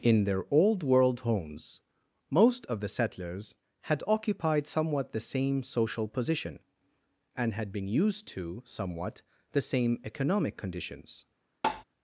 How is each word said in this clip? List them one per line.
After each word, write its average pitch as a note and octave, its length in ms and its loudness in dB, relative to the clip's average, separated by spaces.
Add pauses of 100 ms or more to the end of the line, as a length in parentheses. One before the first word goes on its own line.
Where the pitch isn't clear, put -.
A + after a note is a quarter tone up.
In A2 220 6
their G2 260 0
Old F#3 320 4
World B2+ 380 4
homes E2 640 -4 (500)
most A3+ 340 4
of A2+ 140 -2
the G2+ 80 -2
settlers G2 680 -4 (260)
had - 260 -2
occupied F#3 580 0
somewhat D#3 460 -2
the A2+ 80 -2
same C3+ 420 0
social A2+ 460 -2
position, A#2+ 520 -4 (760)
and A#2 180 0
had G#2+ 180 -4
been G2 160 -4
used F3 420 0
to F2+ 360 -6
somewhat F2+ 560 -6 (300)
the C#3+ 100 2
same A#2+ 440 0
economic C#3+ 500 -2
conditions. - 720 -10 (800)